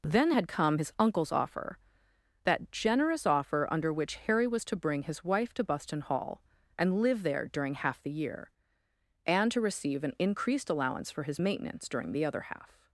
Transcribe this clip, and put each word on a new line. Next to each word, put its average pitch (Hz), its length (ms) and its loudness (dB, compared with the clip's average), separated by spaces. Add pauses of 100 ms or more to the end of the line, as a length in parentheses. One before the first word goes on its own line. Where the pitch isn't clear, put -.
Then 233 280 4
had 233 180 2
come 156 320 2
his 156 220 -2
uncle's 208 320 2
offer, - 480 -4 (640)
that - 280 0
generous 294 540 0
offer 147 460 2
under 160 200 0
which 151 260 -4 (100)
Harry 226 200 4
was 233 180 -2
to - 100 -2
bring 151 280 0
his 151 200 -6
wife 202 320 0
to 247 80 0
Buston 147 380 -2
Hall, - 420 -4 (340)
and 185 240 2
live 233 220 2
there 143 240 0
during 139 260 -2
half 139 300 -2
the 143 80 -4
year, 147 400 -6 (760)
and 196 260 4
to 247 80 0
receive 151 440 0
an 147 160 -2
increased 208 500 0
allowance 139 400 0
for - 140 -6
his 143 180 -4
maintenance - 480 -2
during 90 260 -4
the 147 120 0
other - 160 -2
half. - 420 -14 (120)